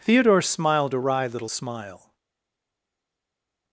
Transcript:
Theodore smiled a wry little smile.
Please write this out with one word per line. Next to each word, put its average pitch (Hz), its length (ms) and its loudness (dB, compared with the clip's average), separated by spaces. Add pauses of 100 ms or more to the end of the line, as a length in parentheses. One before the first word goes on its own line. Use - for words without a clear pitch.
Theodore 220 380 6
smiled 151 540 -2
a 127 40 -2
wry 131 300 -2
little 117 220 -8
smile. 110 640 -12 (1600)